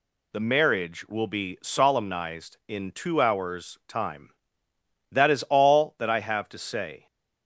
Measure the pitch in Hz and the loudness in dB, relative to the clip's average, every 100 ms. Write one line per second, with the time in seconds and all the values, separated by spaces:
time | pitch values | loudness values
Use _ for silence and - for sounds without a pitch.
0 | _ _ _ 104 113 135 156 101 85 85 | _ _ _ -6 0 2 2 2 -4 -10
1 | - 107 110 104 92 90 - - 139 131 | -8 -4 -2 -4 -6 -8 -6 2 2 2
2 | 101 90 85 82 - _ - 104 95 - | -4 -6 -6 -10 -16 _ -10 -8 -8 -8
3 | 175 160 120 101 90 90 - - - 120 | -4 2 2 2 -4 -8 -12 -18 -10 -6
4 | 98 73 73 _ _ _ _ _ _ _ | -6 -8 -20 _ _ _ _ _ _ _
5 | _ 113 147 135 - 139 139 147 151 _ | _ 2 4 4 2 6 8 6 4 _
6 | 113 113 107 107 - - - 117 85 69 | -2 -2 -2 -4 -6 -12 -8 -6 -6 -10
7 | _ _ _ _ | _ _ _ _